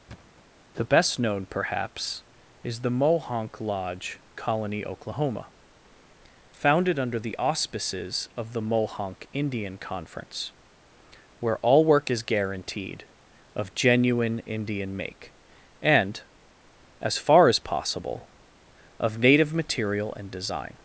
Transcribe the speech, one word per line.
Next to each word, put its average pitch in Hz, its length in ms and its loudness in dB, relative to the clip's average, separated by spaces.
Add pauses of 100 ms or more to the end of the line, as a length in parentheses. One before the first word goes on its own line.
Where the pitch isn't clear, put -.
(760)
The 117 80 -2
best 160 340 4
known, 104 300 0
perhaps, - 760 -6 (400)
is 120 180 -8
the 123 120 0
Mohonk 123 720 0
Lodge, 92 560 -4 (180)
Colony, 107 480 -2
Oklahoma, 110 640 -4 (1080)
founded 160 460 2
under 120 180 -2
the 110 220 -4
auspices 101 960 -4
of 113 160 -8
the 120 80 -4
Mohonk 107 720 -2
Indian 117 460 -4
Conference, - 760 -10 (880)
where 113 220 0
all 143 240 8
work 143 240 4
is 117 120 0
guaranteed 98 840 -4 (520)
of 104 180 -6
genuine 120 720 2
Indian 101 520 -6
make, - 340 -12 (500)
and, 120 380 2 (800)
as - 160 -2
far 156 320 8
as 110 100 4
possible, - 680 -6 (720)
of 113 200 -2
native 147 340 6
material 107 640 -2
and 98 120 -10
design. 92 440 -6 (100)